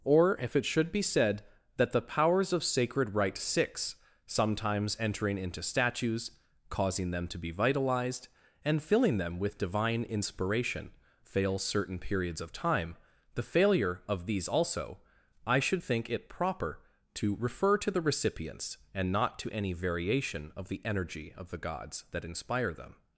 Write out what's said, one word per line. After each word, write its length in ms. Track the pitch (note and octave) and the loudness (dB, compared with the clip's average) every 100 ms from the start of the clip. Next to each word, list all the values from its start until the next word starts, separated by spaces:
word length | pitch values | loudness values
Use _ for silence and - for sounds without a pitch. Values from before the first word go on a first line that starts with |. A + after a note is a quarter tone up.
Or 360 | - D3+ F3+ - | 6 6 6 2
if 160 | B2 | 0
it 100 | C#3+ | 0
should 260 | A2+ D#3+ E3 | 2 2 2
be 100 | G#3 | 0
said, 440 | F#3+ D3+ A2 G#2 - _ _ - | 0 4 4 2 -6 _ _ 0
that 140 | A#2+ | 2
the 100 | A#2+ | 2
powers 520 | - - D#3+ F#3 F#3+ | 0 2 4 4 2
of 100 | F3 | 0
sacred 480 | - - A#2+ C#3 B2+ | 2 0 2 0 0
rite 260 | G#2 G2 - | 2 2 0
six, 580 | - - - - - - _ _ | -2 0 0 -2 -8 -10 _ _
sometimes 760 | - - A2 G#2 A2+ G#2 G#2 - | -4 0 2 2 0 0 0 0
entering 380 | A2 G2+ G#2 G2 | -2 0 -2 0
into 260 | F#2 - | -4 -6
statues, 760 | - - B2 - A#2+ A2+ - - _ _ _ | -2 0 0 0 -2 -2 -6 -14 _ _ _
causing 420 | - G2 F#2 F2+ | 0 0 2 -2
them 160 | F2 F2 | -2 -4
to 100 | F2+ | -4
be 140 | E2+ | -6
vitalized, 760 | E2+ A#2+ C#3 C3+ B2+ B2 B2+ - _ _ _ | 0 2 2 0 0 -2 -6 -12 _ _ _
and 200 | D3 D#3 | -2 -2
filling 340 | - G#3+ A#3+ G#2+ | 4 4 4 2
them 220 | E2+ F2 | 0 -2
with 180 | G2+ - | -4 -2
divine 460 | F#2 G#2 A2+ A#2 | -2 0 0 0
inspiration, 920 | A#2+ G#2+ G2 - F#2 A2+ A#2+ - - - _ _ | -2 -2 -4 -2 0 0 0 -4 -10 -18 _ _
fail 340 | - G2 F#2+ G2 | -4 0 0 0
certain 400 | - G#2 F2+ F#2 | 0 0 -2 -4
periods 440 | - G2 F2+ D#2+ | -2 0 -2 -4
of 100 | E2 | -8
time, 460 | - E3+ C3+ E2 E2 _ _ _ | -4 0 0 -2 -10 _ _ _
the 80 | - | -6
failure 600 | - E3+ G3+ F3+ F#2 F2+ - | 0 4 4 4 2 -2 -4
of 180 | G2 | -4
these 220 | F2 G2+ F2+ | 0 -2 0
also, 520 | B2+ E3+ - A#1 - _ _ _ _ - | 0 0 -4 -6 -12 _ _ _ _ 0
I 120 | C3 | 2
should 240 | - F3+ | 2 -2
think 280 | - A#2 A2+ | 0 -2 0
it 200 | A#2 - | -4 -4
proper 520 | - F3+ F#3 E2 - - _ _ | -4 -4 -2 -6 -6 -18 _ _
to 200 | - G#2 G2 | -2 0 0
refer 400 | A#2+ - G3 G#3 | -4 2 2 4
to 140 | G#3 | 2
the 100 | F#3 | 0
recipients, 760 | D#3+ - G#2+ - D#2 - - - - | 0 0 -2 -2 -10 -8 -12 -12 -10
and 180 | G2 F#2 | -2 0
not 280 | G2 A#2+ - | 2 0 -2
to 120 | A#2+ | -8
any 220 | A2 G2 | -4 -4
variation 800 | E2+ F2+ F2 F2 C3 - D#2 D2+ | -2 -2 -2 0 0 -2 -8 -10
of 140 | - F#2 | -12 -8
the 120 | F#2+ | -6
energy 480 | A2+ G2+ E2+ E2 D2+ | -2 -2 -2 -8 -12
of 180 | - F#2 | -14 -10
the 60 | E2+ | -8
Gods 480 | E2 D2+ C2+ - - | -6 -8 -10 -12 -8
that 140 | E2+ | -8
inspire 480 | E2+ E2+ - B2 A2+ | -8 -10 -4 -2 -2
them. 260 | D#2 - - _ | -6 -16 -20 _